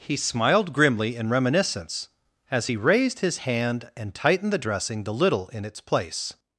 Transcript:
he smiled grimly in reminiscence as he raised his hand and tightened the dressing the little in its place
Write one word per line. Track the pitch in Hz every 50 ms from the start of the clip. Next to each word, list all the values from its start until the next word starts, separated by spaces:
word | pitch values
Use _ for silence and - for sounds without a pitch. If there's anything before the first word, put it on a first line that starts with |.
| -
he | - 147
smiled | 131 - - - 117 113 127 170 214 214 175 120
grimly | 139 151 143 123 104 107 113 120
in | 117 113 110
reminiscence | 120 131 131 123 143 185 - - - 101 82 - - - - _ _ _ _ _ _ _ _ _
as | 139 123 113
he | - 120
raised | 104 101 143 190 247 262 254 - -
his | - 180 - -
hand | - 131 120 117 117 120 123 120 - - _
and | - 110 104 -
tightened | - - 147 180 185 202 214 208
the |
dressing | 165 117 110 104 95 - - 113 107 101
the | 107 104
little | 120 175 196 147 101 92 -
in | - 110 101
its | 107 - -
place | _ - 156 131 90 82 - - - - - _ _ _ _